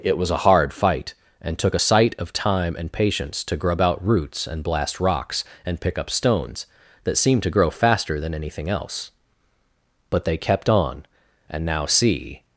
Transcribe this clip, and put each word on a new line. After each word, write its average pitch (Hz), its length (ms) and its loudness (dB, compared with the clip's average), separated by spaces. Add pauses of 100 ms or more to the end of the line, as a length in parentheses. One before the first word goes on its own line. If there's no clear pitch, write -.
It 92 140 2
was 85 140 0
a 78 60 0
hard 85 360 6
fight, 82 400 0 (280)
and 82 160 -4
took - 180 0
a 85 60 0
sight 110 400 4
of - 160 -8
time 92 420 0
and 82 160 -8
patience - 520 -2
to - 120 -4
grub 87 260 0
out 87 240 2
roots 95 420 0
and 80 160 -6
blast 78 360 -2
rocks 90 440 -2 (220)
and 87 140 -4
pick - 180 -2
up - 120 -8
stones 87 560 -2 (380)
that - 140 -2
seemed 131 260 2
to 90 60 0
grow 87 200 4
faster 107 500 2
than 80 140 -6
anything 78 360 -8
else. - 420 -6 (1000)
But 90 140 0
they 82 140 0
kept - 320 0
on, 71 360 2 (440)
and 80 160 -4
now 80 200 -2
see!" 80 580 -2 (120)